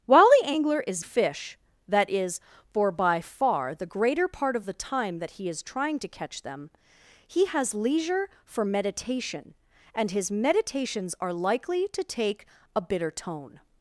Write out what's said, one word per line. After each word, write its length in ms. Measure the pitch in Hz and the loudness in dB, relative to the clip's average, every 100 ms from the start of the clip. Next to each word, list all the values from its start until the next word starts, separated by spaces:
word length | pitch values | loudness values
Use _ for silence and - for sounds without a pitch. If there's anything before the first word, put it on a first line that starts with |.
While 220 | - 277 427 554 | 8 10 10 8
the 60 | 339 | 6
angler 340 | 311 302 302 - | 0 2 0 -2
is 160 | 180 | -8
fish 580 | - 247 170 147 - - _ _ - | -2 0 0 -2 -14 -16 _ _ 0
that 240 | 202 196 | 2 2
is, 300 | 190 180 170 _ - _ | 0 -2 -6 _ -20 _
for 180 | 214 202 | 0 0
by 300 | 170 180 170 | 4 2 2
far 540 | - - 269 170 131 | -4 -2 0 2 -2
the 120 | 151 175 | -6 -8
greater 420 | 196 233 302 359 | 0 0 2 -2
part 280 | - 269 240 | -2 -2 -2
of 100 | |
the 80 | 196 | -6
time 460 | 185 - 262 208 170 | -10 -4 -4 -2 -6
that 120 | 165 | -8
he 180 | - 185 | -6 -6
is 140 | 156 | -6
trying 360 | - 262 294 294 | -8 -6 -4 -4
to 80 | 196 | -8
catch 340 | - 151 - | -8 -10 -8
them 280 | - 139 143 _ _ _ - - _ | -12 -12 -16 _ _ _ -20 -20 _
he 200 | 339 370 | 0 0
has 280 | 311 247 | 0 -2
leisure 540 | 208 226 320 320 370 392 - | -2 0 0 0 -2 -4 -12
for 180 | _ - | _ -2
meditation, 880 | 202 202 202 - - 254 - 156 - - _ _ - | 0 0 -2 -4 -6 -6 -6 -10 -14 -20 _ _ -10
and 180 | - 214 | -4 -2
his 200 | 202 185 | -2 -2
meditations 840 | 202 254 381 - 277 254 214 185 - | 0 2 2 0 -4 -4 -4 -6 -6
are 140 | 185 | -6
likely 540 | 170 185 247 - 359 403 | -2 0 -2 -2 -4 -2
to 140 | - | -6
take 420 | 359 - 208 208 - - _ | -8 -2 -4 -4 -14 -20 _
a 60 | - | -8
bitter 300 | 175 185 160 | -4 -2 -2
tone. 480 | - - 156 135 - _ _ | -6 -8 -8 -10 -20 _ _